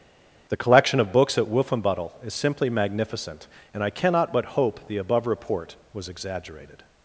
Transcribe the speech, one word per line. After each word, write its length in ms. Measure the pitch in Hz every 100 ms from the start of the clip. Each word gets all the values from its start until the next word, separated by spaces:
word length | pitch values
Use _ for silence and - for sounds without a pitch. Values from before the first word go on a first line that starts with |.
| _ _ _ _ _
The 80 | -
collection 420 | 120 127 - 135
of 140 | 101
books 240 | 120 135 -
at 80 |
Wolfenbuttel 680 | 107 117 135 120 101 90 85 -
is 100 | 113
simply 380 | - 147 143 131
magnificent, 760 | 117 101 101 110 - - 78 - - -
and 100 | 104
I 60 | 104
cannot 420 | - 180 170 170
but 240 | 123 - -
hope 300 | 123 - -
the 80 | 101
above 300 | 92 120 117
report 500 | 107 - 98 82 - _
was 160 | 107 90
exaggerated. 760 | 90 95 92 85 78 71 69 - _